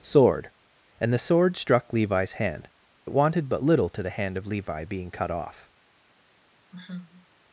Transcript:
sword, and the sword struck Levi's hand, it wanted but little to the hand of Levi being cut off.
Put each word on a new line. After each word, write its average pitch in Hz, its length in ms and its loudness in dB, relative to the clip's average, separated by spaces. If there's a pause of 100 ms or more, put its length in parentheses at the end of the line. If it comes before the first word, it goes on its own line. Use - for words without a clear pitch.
sword, 95 460 4 (500)
and 117 140 0
the 120 60 0
sword 180 360 2
struck - 380 0
Levi's 101 400 0
hand, 92 360 -6 (340)
it - 80 -12
wanted 147 380 0
but 92 140 -2
little 131 280 4
to 98 140 -8
the 90 60 -4
hand 95 260 -6
of 98 120 -8
Levi 95 360 -6
being 90 260 -8
cut 85 220 -6
off. - 380 -10 (1800)